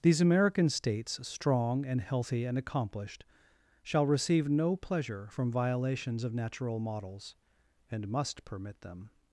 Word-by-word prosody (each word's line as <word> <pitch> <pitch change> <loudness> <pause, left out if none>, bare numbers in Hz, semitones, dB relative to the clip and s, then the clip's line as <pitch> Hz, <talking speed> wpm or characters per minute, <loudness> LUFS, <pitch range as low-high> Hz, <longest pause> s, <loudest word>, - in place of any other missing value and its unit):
These 170 0 +7
American 180 0 +6
states 115 -2 -2
strong 130 -3 +1
and 130 -1 -1
healthy 125 -2 -2
and 125 +1 -2
accomplished 110 -7 -5 0.6
shall 150 -2 +3
receive 145 +2 +3
no 160 +5 +3
pleasure 125 - -5
from 125 +2 -2
violations 125 0 -1
of 125 -2 -3
natural 115 0 -4
models 105 -3 -8 0.6
and 110 -3 -6
must 130 +5 -3
permit 100 0 -12
them. 90 +4 -15
125 Hz, 135 wpm, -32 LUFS, 110-145 Hz, 0.6 s, These